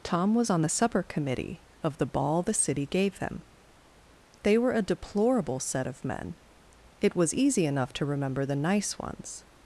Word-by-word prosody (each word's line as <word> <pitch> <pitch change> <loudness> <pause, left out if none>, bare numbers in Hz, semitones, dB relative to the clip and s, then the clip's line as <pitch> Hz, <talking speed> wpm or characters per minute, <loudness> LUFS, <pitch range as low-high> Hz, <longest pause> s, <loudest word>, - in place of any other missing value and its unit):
Tom 180 +4 +1
was 235 0 +3
on 175 -5 +3
the 155 - +2
supper 215 +3 +2
committee 150 - -5 0.2
of 160 -3 -3
the 150 - +1
ball 160 +7 0
the 220 +3 -1
city 145 -6 +2
gave 190 +4 0
them. - - -7 1.0
They 215 +1 +5
were 250 +1 +3
a 225 - +2
deplorable 200 - 0
set 130 -1 -2
of - - -10
men; - - -7 0.6
it 205 - +3
was 170 -3 +3
easy 260 - +3
enough 135 -3 -1
to 155 - -2
remember 140 -1 -2
the 140 +1 -2
nice 190 +8 0
ones. - - -10
175 Hz, 180 wpm, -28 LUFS, 140-205 Hz, 1.0 s, They